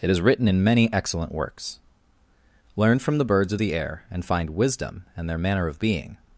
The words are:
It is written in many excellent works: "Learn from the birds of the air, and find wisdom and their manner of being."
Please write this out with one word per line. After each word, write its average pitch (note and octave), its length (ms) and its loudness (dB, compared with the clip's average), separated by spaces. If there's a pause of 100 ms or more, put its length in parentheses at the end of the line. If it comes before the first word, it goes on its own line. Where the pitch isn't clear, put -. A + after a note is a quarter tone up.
It F2 80 0
is F#2 100 2
written A#2 280 2
in F#2+ 180 4
many A#2 300 4
excellent F2+ 400 -4
works: - 460 -8 (960)
"Learn A2+ 240 4
from D3+ 180 0
the C#3 80 2
birds G2 280 2
of G#2 100 -2
the G2+ 140 0
air, D2+ 380 -4
and F2+ 140 -6
find E2+ 260 0
wisdom F#2 540 -4 (120)
and E2+ 140 -6
their E2 80 -2
manner F#2 300 0
of D2 100 -8
being." F#2+ 400 -4 (200)